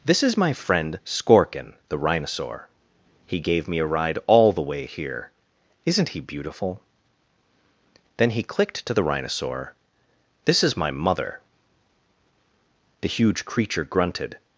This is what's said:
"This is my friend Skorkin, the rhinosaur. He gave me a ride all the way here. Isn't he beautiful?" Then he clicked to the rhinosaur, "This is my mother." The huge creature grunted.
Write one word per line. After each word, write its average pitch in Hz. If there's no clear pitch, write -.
"This 269
is 240
my 180
friend 82
Skorkin, -
the 78
rhinosaur. 73
He 92
gave 85
me 85
a 80
ride 80
all 110
the 90
way 71
here. 67
Isn't 175
he 82
beautiful?" 73
Then 117
he 110
clicked -
to -
the 107
rhinosaur, 65
"This 170
is 156
my 78
mother." 71
The 95
huge 110
creature -
grunted. 87